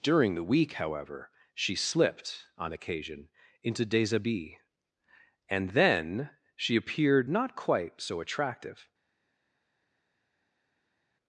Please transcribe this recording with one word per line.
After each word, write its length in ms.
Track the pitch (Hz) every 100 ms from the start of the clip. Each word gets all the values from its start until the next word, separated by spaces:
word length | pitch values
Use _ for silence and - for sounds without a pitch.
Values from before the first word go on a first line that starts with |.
During 320 | 139 165 110
the 100 | 85
week, 300 | 85 143 156
however, 560 | - 80 76 71 71 - _ _
she 220 | - -
slipped, 720 | 92 - 165 143 - - - - -
on 160 | 82
occasion, 560 | 82 - 80 78 73 76 _ _ _
into 240 | 120 113
"déshabille," 720 | 110 113 107 110 110 107 76 - _ _ _ _ _ _ _ _ _
and 220 | 98 95
then 600 | 110 180 92 78 104 143 _ _
she 200 | - -
appeared 540 | 117 - - 147 139 127
not 300 | 190 254 -
quite 440 | - 120 85 -
so 200 | - 87
attractive. 680 | 80 - 139 - - - - _ _ _ _ _ _ _ _ _ _ _ _ _ _ _ _ _ _ _ _ _ _ _